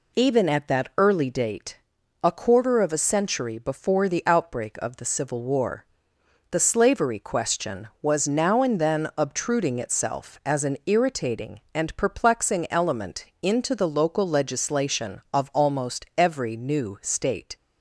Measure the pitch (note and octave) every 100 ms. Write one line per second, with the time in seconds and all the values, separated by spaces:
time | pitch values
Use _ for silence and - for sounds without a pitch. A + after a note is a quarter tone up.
0 | _ - C4 A#3 F3 D3 - C3 C3 -
1 | G3 F#3+ C3 C3 A2+ G#2 - - _ _
2 | _ _ E3+ - - A#3+ B3+ A#3+ F3+ D#3
3 | - G#3 G3+ - A#2+ A2+ B2 C3+ - F#3+
4 | G3 E3+ - E3+ E3 B2 A2 - A#2+ B2+
5 | A#2+ - C3+ B2 A#2+ C#3 A2 - _ _
6 | _ _ _ _ _ F3 - A#3 A#3 C#4
7 | C#3+ G#2+ - B2 A2 - G#2 G2 G#2+ _
8 | D3+ D3+ C#3+ C#3+ E3+ A3+ C4 G3+ D#3 D#3
9 | D#3 - D3+ - - A#3+ E3 B2 - -
10 | A2 B2+ - - - D3 C#3 C#3 - G#3+
11 | C4 - C#3 A2 A2 G2+ _ D3 D#3+ -
12 | G3 - A#3 A#3 - F#3+ D#3+ E3 F3 B2
13 | F#2+ - - _ F#3 A#3 - B3 F3 D3+
14 | E3 G#3 F#3+ D3 C3+ B2+ - C#3+ C#3 -
15 | G#2+ G2+ _ C#3 C3+ C#3 D3 C#3 B2 -
16 | - - F3 D3 A#2 A2+ B2 D3+ A2 G2+
17 | - - C#3 F#2 _ - _ _